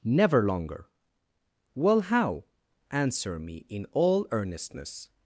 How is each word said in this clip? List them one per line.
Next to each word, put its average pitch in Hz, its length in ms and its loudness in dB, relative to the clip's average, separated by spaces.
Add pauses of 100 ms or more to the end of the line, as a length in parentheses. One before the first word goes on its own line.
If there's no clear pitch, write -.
Never 143 400 4
longer." 87 440 -4 (880)
"Well 202 260 4
how, 180 440 -2 (440)
answer 131 480 -2
me 82 320 -10
in 101 240 -6
all 185 380 2
earnestness. 87 800 -8 (140)